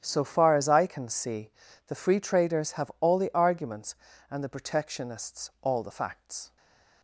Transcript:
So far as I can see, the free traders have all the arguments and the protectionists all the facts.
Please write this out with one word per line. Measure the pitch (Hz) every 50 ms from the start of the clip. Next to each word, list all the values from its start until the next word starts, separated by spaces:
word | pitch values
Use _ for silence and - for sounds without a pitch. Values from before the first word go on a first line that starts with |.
So | - - - 156 139
far | - - 180 165 160 156
as | 143 135
I | 147 147 156 180
can | 185 - 147 127 113
see, | - - - 127 113 107 110 - _ _ - - - _ _ _
the | 143
free | - - 180 190 208
traders | 196 - - 180 170 165 165 156 156 -
have | - - 143 - - _
all | - 170 180
the | 190 196 - -
arguments | 170 170 180 180 165 160 120 107 104 107 - - _ - - - - _ _
and | 139 143 143
the | 131
protectionists | - 139 _ - - 151 147 - - - 131 123 117 107 - - _ - - - _ _
all | - 135 127 117
the | 104 98
facts. | - - 117 90 - _ _ _ - - - - _ _ _ _ _ _ _ _ _ _